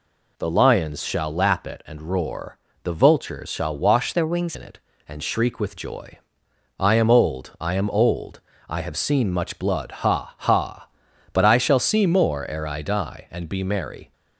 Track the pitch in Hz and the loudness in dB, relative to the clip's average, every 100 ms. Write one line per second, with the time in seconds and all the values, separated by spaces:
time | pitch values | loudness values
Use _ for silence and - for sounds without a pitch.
0 | _ _ _ _ 82 87 131 110 80 76 | _ _ _ _ -2 4 4 4 0 -6
1 | - 90 78 80 98 95 - - - 76 | -6 -4 -4 0 0 0 -4 -14 -12 -12
2 | 80 92 76 52 50 - _ _ 87 82 | -4 -2 -2 -6 -10 -16 _ _ -6 6
3 | 135 160 - 67 - - 78 73 92 117 | 6 6 -2 -12 -10 -4 -4 2 4 4
4 | - - 160 175 170 - - - _ _ | 2 -2 -2 -2 -4 -6 -14 -18 _ _
5 | - 76 - - 120 - 104 - 65 53 | -12 -8 -6 0 0 0 -6 -4 -8 -8
6 | - - _ _ _ _ _ - 98 113 | -12 -20 _ _ _ _ _ 0 2 4
7 | 113 120 90 65 - - 85 95 101 101 | 6 6 4 -2 -12 -8 -2 -2 0 2
8 | 120 69 50 - _ _ - 82 80 76 | 2 2 -6 -16 _ _ -8 -6 -6 -6
9 | - 143 107 90 85 - 98 85 64 - | -2 0 0 -2 -4 -4 -2 -2 -4 -2
10 | 110 82 - - - 101 73 - - _ | 0 0 -4 -6 2 2 0 -12 -20 _
11 | _ _ _ - 101 120 - 131 - 214 | _ _ _ 2 4 4 4 2 2 2
12 | 190 185 110 73 - 78 78 73 76 104 | 2 2 2 0 -6 -6 -4 -6 -2 -2
13 | 73 - - 87 80 95 95 101 67 50 | -4 -10 -12 -10 -6 -4 -2 -2 -4 -10
14 | - _ _ | -18 _ _